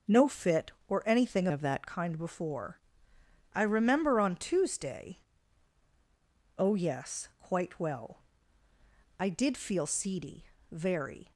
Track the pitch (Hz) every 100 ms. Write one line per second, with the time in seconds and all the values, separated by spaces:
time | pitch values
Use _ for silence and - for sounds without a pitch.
0 | - 208 269 - - 160 - - _ 196
1 | - 233 247 196 180 147 147 135 - -
2 | 175 160 165 - 160 135 101 - _ _
3 | - - - - _ - 208 220 233 285
4 | 302 233 202 180 - 359 370 - 139 -
5 | - - _ _ _ _ _ _ _ _
6 | _ _ _ _ _ - 190 208 170 127
7 | - - - _ - 180 - - 165 131
8 | 113 - _ _ _ _ _ _ - _
9 | _ - 190 165 269 247 - 185 147 -
10 | 196 190 139 - - - - 170 185 175
11 | 135 - -